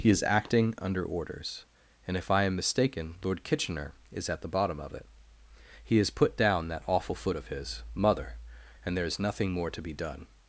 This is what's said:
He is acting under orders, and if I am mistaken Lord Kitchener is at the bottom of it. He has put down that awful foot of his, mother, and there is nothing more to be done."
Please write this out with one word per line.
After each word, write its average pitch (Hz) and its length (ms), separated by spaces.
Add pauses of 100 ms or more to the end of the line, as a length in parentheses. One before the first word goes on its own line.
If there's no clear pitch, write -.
He 117 80
is 95 140
acting 113 560
under 92 260
orders, - 600 (420)
and 92 100
if 90 140
I 98 140
am 95 100
mistaken 85 680
Lord 95 200
Kitchener 78 500 (180)
is 92 200
at 82 100
the - 60
bottom 90 320
of 71 160
it. - 100 (800)
He 113 160
has 101 100
put - 260
down 92 340
that 80 180
awful 92 260
foot 90 240
of 78 120
his, - 360 (100)
mother, 101 440 (480)
and 90 100
there 90 80
is 80 160
nothing 101 320
more 85 180
to 82 120
be 78 100
done." 82 360 (200)